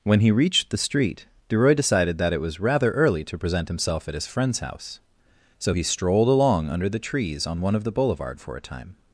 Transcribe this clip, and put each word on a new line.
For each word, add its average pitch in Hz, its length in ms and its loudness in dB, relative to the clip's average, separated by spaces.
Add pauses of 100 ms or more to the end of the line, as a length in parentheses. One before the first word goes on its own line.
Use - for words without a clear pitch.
When 104 180 4
he 110 100 6
reached 143 380 2
the 107 80 -2
street, - 500 -2 (200)
Duroy 127 280 4
decided 90 420 2
that 85 160 0
it 78 80 -2
was 80 180 -6
rather 123 320 0
early 120 340 0
to - 120 -10
present 85 300 -2
himself 82 400 -4
at 76 60 -8
his 76 120 -8
friend's 127 340 -2
house, - 400 -12 (600)
so 92 160 0
he 87 100 0
strolled 98 440 2
along 127 420 2
under 87 180 -2
the 110 120 -4
trees 85 460 -4
on 85 140 -4
one 98 160 0
of 107 80 -2
the 113 80 -2
boulevard 76 480 -2
for 62 160 -12
a - 60 -12
time. 67 340 -14 (180)